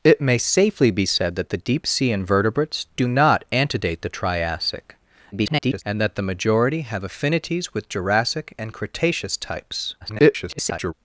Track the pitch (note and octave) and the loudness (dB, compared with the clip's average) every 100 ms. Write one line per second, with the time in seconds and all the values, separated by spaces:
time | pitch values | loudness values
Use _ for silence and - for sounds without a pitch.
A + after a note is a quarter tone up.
0 | - D#3 C3+ A#2+ - - G#3 - B2 G2 | 6 6 4 2 2 2 2 4 2 4
1 | G2 - F2 F2 E2+ E2+ - C3+ - - | 0 0 -2 -2 -4 -6 -2 -2 -2 -2
2 | C3 G2+ F#2 G2+ G#2+ C#3+ D#3 - - - | 0 0 2 2 2 0 -4 -6 -8 -2
3 | B2 B2+ D3+ A2 - B2 C#3+ A2 F#2 E2 | 0 4 4 2 0 -2 0 -2 -2 -2
4 | F2 - F#2 F2 E2 D#2+ - - - - | -6 -4 -2 -2 -2 -2 -6 -6 -14 -20
5 | _ _ - G2+ G#2 D3 B2+ G2+ G#2 G#2 | _ _ -12 -2 0 0 0 -2 -4 0
6 | G#2+ - G2 F#2 A2 A2 B2 D#3+ B2 G#2 | 0 0 -4 -2 2 2 2 -2 -6 -6
7 | F#2+ - C#3+ E3 - E3+ F3 G#2+ - G2+ | -8 -4 -2 -2 -2 -6 -4 -8 -6 -4
8 | F2+ G#2 A#2 D#3 - - A2 - G#2 - | 2 2 2 -4 -8 -10 -10 -8 -10 -2
9 | E3+ - F#2+ - - D#2+ _ - - - | -2 -2 -6 -8 -6 -8 _ -8 -8 -10
10 | - G#2+ D3+ - F2+ - - E2+ F2+ - | -12 4 4 4 -8 -6 -6 -4 -6 -6